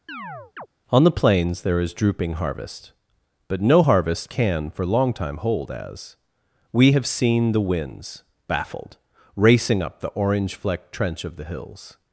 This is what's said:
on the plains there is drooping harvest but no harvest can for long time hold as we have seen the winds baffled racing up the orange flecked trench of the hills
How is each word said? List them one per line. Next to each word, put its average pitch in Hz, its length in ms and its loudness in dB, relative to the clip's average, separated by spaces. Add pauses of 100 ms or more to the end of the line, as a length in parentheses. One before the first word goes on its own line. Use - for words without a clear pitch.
(920)
on 127 120 6
the 170 80 6
plains 90 520 0
there 87 180 0
is 85 140 -4
drooping 95 380 0
harvest 71 600 -8 (540)
but 92 140 -4
no 139 200 6
harvest 92 500 2
can 85 400 -2
for 90 160 -4
long 120 280 0
time 73 240 -6
hold 82 340 -4
as 50 460 -12 (560)
we 131 180 6
have 139 160 2
seen 117 460 2
the 107 80 2
winds 82 640 -4 (260)
baffled - 480 -6 (400)
racing 110 460 4
up - 200 -6
the - 80 -6
orange 101 460 0
flecked - 380 -6
trench 87 320 -4
of 82 120 -8
the 76 80 -10
hills - 540 -12 (140)